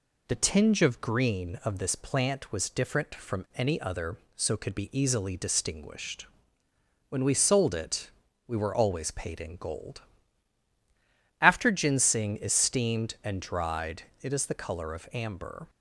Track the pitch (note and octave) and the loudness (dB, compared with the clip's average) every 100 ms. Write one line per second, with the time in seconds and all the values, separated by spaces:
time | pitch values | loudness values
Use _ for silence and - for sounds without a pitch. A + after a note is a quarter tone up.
0 | _ _ - B2 - G3 A3 G3+ D#3 A#2 | _ _ -6 0 2 6 6 6 4 4
1 | - A2+ B2+ F#2+ F2+ E2+ - G2 F#2+ - | -2 2 2 0 -4 -4 -4 -2 -2 -4
2 | - C#3 B2+ C#3 - G2 - - B2+ D3 | -2 0 0 -2 -4 -4 -2 -2 0 0
3 | - - - F#2+ F#2 - B2+ D#3+ F#2 F2+ | -2 -12 -6 -6 -6 -2 0 0 -2 -2
4 | E2 G#2 _ - - A2 - F#2+ G2+ C3+ | -4 -6 _ -4 -2 0 -2 -4 -4 0
5 | C#3 B2 F#2+ E2+ F#2 - - D#2+ D2 - | 2 2 -2 -4 -2 -2 -2 -8 -12 -12
6 | - - - _ _ _ _ _ _ _ | -12 -12 -16 _ _ _ _ _ _ _
7 | _ C#3 C3+ C3+ - G3+ D#3 E2 D#2+ - | _ 0 2 4 6 6 6 0 -4 -8
8 | - _ _ _ - A2+ G2+ A#2+ G#2+ E2+ | -8 _ _ _ -6 -2 0 4 4 2
9 | D#2 - F2 E2 D#2+ F2 E2+ D#2 - - | -4 -6 -8 -8 -10 -8 -6 -6 -10 -16
10 | - _ _ _ _ _ _ _ _ _ | -20 _ _ _ _ _ _ _ _ _
11 | _ _ _ _ E3 - B3 F#3 D3 C3+ | _ _ _ _ 6 6 2 2 2 4
12 | - A#2 G#2 G#2+ G2+ - - C3+ A#2 A2+ | 2 2 -2 -4 -2 0 2 2 0 0
13 | A2+ - G#2+ G2 - F2+ E2 D#2+ D#2+ E2+ | -4 -6 -6 -4 -2 -2 0 -2 -4 -10
14 | - _ C3+ C#3 - - - F2 D#2+ E2 | -16 _ -4 -4 -4 -6 -6 -6 -6 -8
15 | - B2 A2+ F#2 - - E3 _ | -8 -8 -6 -8 -10 -12 -16 _